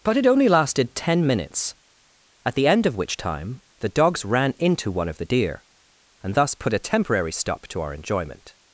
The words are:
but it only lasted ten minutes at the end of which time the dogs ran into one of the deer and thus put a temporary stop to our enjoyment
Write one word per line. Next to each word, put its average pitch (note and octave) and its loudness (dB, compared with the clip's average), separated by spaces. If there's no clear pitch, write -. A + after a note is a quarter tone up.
but A3 2
it C4+ 2
only C4 6
lasted D3+ 2
ten E3+ 2
minutes - -2
at A#2+ -2
the C3+ 2
end G3+ 2
of C#3 0
which F#2 -4
time F2 -6
the G#2+ -4
dogs E3 0
ran B2+ 0
into E3+ 0
one F2 -2
of D#2 -10
the E2+ -6
deer A2+ -2
and F#2+ -6
thus C#3+ 2
put A2+ -4
a G2+ 0
temporary G#2 -2
stop - -6
to F2+ -8
our D2 -6
enjoyment D#2 -8